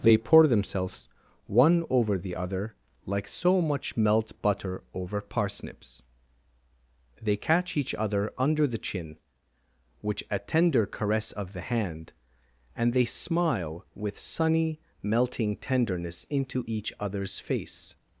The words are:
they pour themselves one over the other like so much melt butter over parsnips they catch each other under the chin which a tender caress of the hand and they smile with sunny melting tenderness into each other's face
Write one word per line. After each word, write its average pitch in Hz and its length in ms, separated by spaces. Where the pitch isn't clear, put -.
they 113 160
pour 160 300
themselves 101 640
one 151 420
over 110 280
the 90 180
other 92 400
like 101 220
so 185 340
much 147 360
melt 110 340
butter 98 420
over 95 280
parsnips - 800
they 107 160
catch 175 400
each 139 180
other 104 420
under 147 300
the 117 100
chin 82 400
which 104 300
a 101 80
tender 156 460
caress 107 460
of 98 220
the 90 80
hand 85 520
and 120 180
they 127 120
smile 113 800
with 101 240
sunny 160 600
melting 110 520
tenderness 98 720
into 135 380
each 110 320
other's 98 400
face - 560